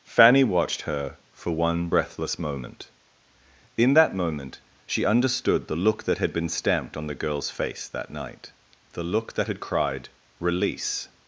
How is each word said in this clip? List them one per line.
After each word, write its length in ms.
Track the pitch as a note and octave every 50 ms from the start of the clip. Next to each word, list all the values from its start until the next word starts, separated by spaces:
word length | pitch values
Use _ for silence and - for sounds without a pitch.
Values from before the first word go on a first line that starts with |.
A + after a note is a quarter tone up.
| _
Fanny 380 | - - - A2+ A#2+ C3 C#3 C3+
watched 400 | A2 F#2 F2 D#2+ D2 - - -
her 340 | E2+ D#2 C#2+ C#2 C2+ - _ _ _ _
for 180 | - - F2+
one 380 | E2 D#2 E2 E2+ E2+ E2+ F2
breathless 520 | E2+ F2+ E2+ D#2 - - - D#2+ D2+ - -
moment. 500 | E2 D2+ C#2+ C2+ A#1+ A1+ - _ - - _ _ _ _ _ _ _ _ _ _ _ _ _ _ _ _ _
In 160 | - A#2 C3 C#3
that 220 | D#3 D#3+ - G2
moment 460 | F#2+ F2+ E2 D#2 C#2+ C2+ C2+ - - _ _ _ _ _
she 200 | - - A2+ F2
understood 640 | F2+ A2 A#2+ B2 B2+ - - - G2+ F2+ D#2 C2+
the 80 | - D#2+
look 300 | E2 F#2+ G#2+ G#2+ - -
that 140 | - F2 -
had 140 | G2 E2 D#2
been 160 | E2+ E2+ E2
stamped 480 | - - - G#2 F#2 D#2+ C2+ C2 -
on 100 | D#2 D#2
the 80 | D2+ D2
girl's 340 | - D#2 D2+ D2 D2 - -
face 380 | - - E2 B1 A1+ - - -
that 220 | - B1 - -
night; 420 | - D2 C#2 A#1+ G#1 - - - _ _ _ _ _ _ _ _
the 120 | - F2+ E2+
look 300 | E2+ F#2+ A2+ A2 - -
that 140 | - -
had 140 | G#2+ G2+ F#2
cried: 480 | - - F#2 D#2+ D2+ C#2+ C2+ C2+ B1+ - _ _ _ _ _ _
"Release!" 680 | E2 F2 F2 F2+ G2+ F#2 C2+ - - - - - - - _ _ _